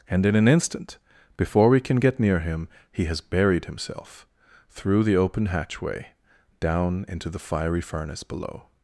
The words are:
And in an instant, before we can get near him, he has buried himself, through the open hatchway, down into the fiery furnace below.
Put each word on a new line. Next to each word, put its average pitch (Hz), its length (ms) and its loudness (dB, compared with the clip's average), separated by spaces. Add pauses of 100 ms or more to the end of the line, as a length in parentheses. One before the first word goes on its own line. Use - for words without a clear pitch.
And 95 180 0
in 104 100 2
an 107 120 6
instant, - 500 0 (400)
before 113 320 4
we 131 100 6
can 131 180 0
get 127 220 2
near 101 200 4
him, 82 280 -6 (240)
he 92 140 -2
has 80 160 -4
buried 92 440 2
himself, - 600 -14 (420)
through 101 340 0
the 107 120 2
open 95 320 2
hatchway, 76 600 -6 (520)
down 87 480 0
into 85 220 -8
the 87 100 -8
fiery 85 420 -2
furnace 78 440 -8
below. - 460 -12 (140)